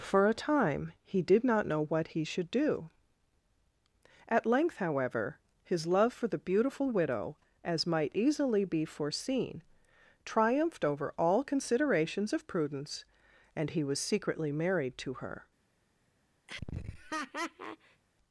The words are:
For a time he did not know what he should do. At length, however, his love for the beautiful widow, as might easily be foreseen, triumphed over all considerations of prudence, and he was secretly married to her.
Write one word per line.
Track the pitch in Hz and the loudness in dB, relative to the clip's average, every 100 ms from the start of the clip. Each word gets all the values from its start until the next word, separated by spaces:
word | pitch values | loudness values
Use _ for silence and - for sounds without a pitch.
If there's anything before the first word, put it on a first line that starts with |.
For | - 196 202 | 2 4 4
a | |
time | 226 - 294 185 147 160 - | 2 0 2 2 0 -6 -12
he | _ 190 | _ -2
did | 175 208 | 4 4
not | 254 220 156 | 4 2 2
know | 156 | -2
what | 151 160 165 | 0 0 0
he | 170 | -4
should | 156 - 170 | -4 -4 -2
do. | 233 302 151 160 _ _ _ _ _ _ _ _ _ _ _ _ - - | 0 0 0 -6 _ _ _ _ _ _ _ _ _ _ _ _ -20 0
At | 233 220 | 0 4
length, | 247 330 - | 2 2 0
however, | 175 139 127 117 107 - _ _ | -2 0 0 0 -2 -6 _ _
his | - 175 | -4 -2
love | 165 185 233 | 2 4 2
for | - 226 | 0 -4
the | 156 | -4
beautiful | - 190 262 - 277 | 0 2 2 0 0
widow, | 214 151 117 87 - _ _ | 2 2 0 -4 -10 _ _
as | - 165 | -4 -2
might | 175 160 151 | 0 0 0
easily | - 254 294 277 208 | 2 0 2 2 2
be | 196 165 | 2 0
foreseen, | 156 - 147 - - 262 165 160 - - _ _ - _ | -2 -4 -4 -4 -2 -2 -2 -8 -16 -20 _ _ -20 _
triumphed | - 226 220 269 330 - | -2 2 4 4 0 0
over | 151 143 143 - | -2 0 -4 0
all | 170 202 | 2 2
considerations | 285 277 - 240 294 180 165 - 214 | 2 -2 0 2 4 4 2 0 -2
of | 320 - | -2 -2
prudence, | 180 147 143 147 - - _ _ - _ | -2 0 -2 -8 -12 -14 _ _ -20 _
and | - 151 | -6 -2
he | 165 | -2
was | 139 139 | 0 -2
secretly | - 208 - - 156 | -2 -2 -2 -4 -4
married | 147 170 185 131 - | -2 0 0 -2 -6
to | - | -10
her. | 127 117 - - _ _ _ _ _ _ _ _ _ - - - - - - - 311 269 302 330 - - - _ _ _ _ _ | -8 -8 -10 -16 _ _ _ _ _ _ _ _ _ -18 -12 -10 -8 -10 -14 -10 -10 -8 -8 -8 -8 -14 -14 _ _ _ _ _